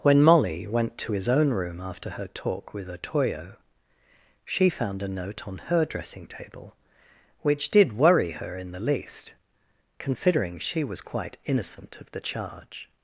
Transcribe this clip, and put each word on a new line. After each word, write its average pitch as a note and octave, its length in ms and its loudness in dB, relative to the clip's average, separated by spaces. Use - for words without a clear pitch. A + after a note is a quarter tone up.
When C#3+ 200 8
Molly G2+ 420 6
went A2+ 340 -2
to - 140 -4
his G2 160 0
own C#3+ 200 4
room F2+ 300 -2
after F#2 300 -8
her G2 200 -6
talk - 460 -6
with F#2+ 160 -8
Otoyo, F2+ 680 -4
she F#3 240 2
found G2 320 -4
a G2 60 -4
note F#2+ 380 -6
on F#2+ 200 -8
her E3+ 180 2
dressing F2+ 420 -8
table - 500 -16
which D3 280 0
did E3+ 240 6
worry B2 380 4
her F#2 240 -8
in F#2 160 -8
the F#2 80 -8
least A#2 540 -2
considering A#2+ 600 0
she - 260 -4
was G#2 180 -6
quite - 440 -8
innocent - 540 -2
of - 120 -18
the G2 100 -8
charge. - 680 -10